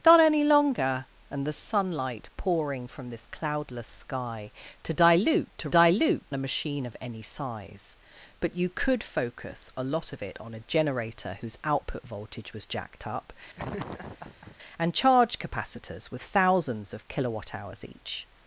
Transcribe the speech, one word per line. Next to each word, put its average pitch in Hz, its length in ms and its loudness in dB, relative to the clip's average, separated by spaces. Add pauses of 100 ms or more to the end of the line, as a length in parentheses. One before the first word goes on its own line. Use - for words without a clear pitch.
Not 330 140 10
any 311 240 6
longer! 262 640 4 (240)
And 139 180 -2
the 151 60 0
sunlight 156 800 0
pouring 147 520 -2
from 123 220 -10
this 117 180 -8
cloudless 147 600 -6
sky 117 640 -4 (320)
to - 100 -4
dilute 175 680 4
to 151 100 -6
dilute 175 640 4
a 135 120 -2
machine 143 400 -4
of 117 160 -8
any 117 200 -8
size. 110 760 -6 (420)
But - 160 -2
you 180 140 2
could 247 340 2
focus - 720 -4
a 127 80 -4
lot 147 300 -2
of 139 80 -10
it 95 180 -8
on 113 140 -12
a 113 80 -10
generator 120 800 -2
whose 113 240 -6
output - 400 -2
voltage 107 480 -10
was 107 140 -6
jacked - 400 -8
up, - 260 -6 (1500)
and 165 160 0
charge 254 440 6
capacitors - 720 -6
with 127 120 -8
thousands 180 680 2
of - 140 -10
kilowatt 117 460 -4
hours 101 320 -6
each. - 420 -10 (200)